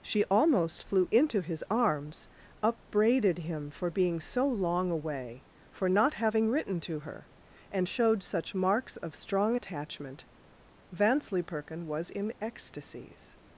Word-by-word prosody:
She 210 -1 +1
almost 195 - +3
flew 185 -2 +2
into 235 -3 +4
his 165 -2 -5
arms, 165 -10 0 0.4
upbraided 215 -3 +3
him 155 -3 -5
for 175 +4 -4
being 175 -2 +1
so 250 - +1
long 180 -7 0
away, 140 -7 -5 0.2
for 190 - -2
not 210 +10 +4
having 220 0 +2
written 225 - 0
to 155 -2 -5
her, 150 - -12 0.4
and 185 -2 0
showed 220 -1 +2
such 170 - -3
marks 190 +6 +1
of 165 -3 -8
strong 210 +2 +1
attachment, 145 - -6 0.7
Vanslyperken 175 - 0
was 155 +3 -4
in 210 +3 -4
ecstasies. 225 +2 -8
185 Hz, 135 wpm, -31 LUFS, 160-220 Hz, 0.7 s, into